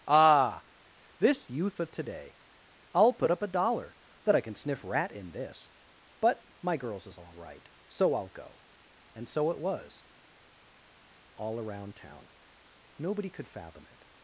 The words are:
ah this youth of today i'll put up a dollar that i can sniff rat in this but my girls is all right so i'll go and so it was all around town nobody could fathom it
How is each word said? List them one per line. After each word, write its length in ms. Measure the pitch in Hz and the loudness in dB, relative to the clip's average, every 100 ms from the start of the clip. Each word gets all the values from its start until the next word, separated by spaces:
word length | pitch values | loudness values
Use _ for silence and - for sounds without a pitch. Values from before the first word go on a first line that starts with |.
| - | 6
ah 560 | 151 156 147 123 85 - - - - - - | 8 10 8 6 0 -16 -20 -20 -20 -20 2
this 300 | 220 277 - | 2 2 -2
youth 300 | 127 190 - | -4 -4 -4
of 120 | 165 | -8
today 440 | - 143 82 71 - - - - - - | -6 -8 -8 -12 -20 -20 -20 -20 -20 -2
i'll 200 | 170 226 | 4 4
put 180 | 240 - | 4 0
up 100 | 175 | 0
a 60 | 202 | -2
dollar 480 | 180 202 202 92 - - - | 0 0 -2 -6 -16 -20 -4
that 120 | - | 2
i 60 | 156 | 2
can 140 | 113 | 2
sniff 280 | 107 147 135 | -6 -4 -6
rat 280 | 92 120 180 | -2 -2 -2
in 200 | 104 90 | -8 -10
this 420 | 92 123 - - - - - - - | -10 -10 -10 -14 -18 -20 -20 -20 0
but 260 | 226 - - - | 2 2 -10 -8
my 160 | 175 160 | -4 -2
girls 300 | 123 98 101 | -4 -8 -10
is 100 | 90 | -14
all 160 | 85 | -16
right 360 | 85 82 69 - - - | -16 -16 -16 -20 -20 -14
so 260 | - 185 | 0 2
i'll 160 | 127 95 | 2 -4
go 280 | - - - - - - - - | -12 -16 -20 -20 -20 -20 -20 -20
and 120 | 110 117 | -14 -6
so 240 | 156 156 | 0 0
it 60 | 90 | 0
was 480 | 175 139 76 - - - - - - - - - - - - - - | -4 -6 -10 -18 -20 -20 -20 -20 -20 -20 -20 -20 -20 -20 -20 -20 -20
all 240 | - 107 113 | -10 -8 -6
around 360 | 110 101 101 | -8 -8 -12
town 340 | - 76 71 - - - - - - - - | -14 -18 -20 -20 -20 -20 -20 -20 -20 -20 -8
nobody 320 | 165 202 190 | -6 -4 -6
could 180 | - 131 | -10 -12
fathom 400 | 101 82 73 71 | -12 -14 -18 -20
it 140 | - - - | -20 -20 -20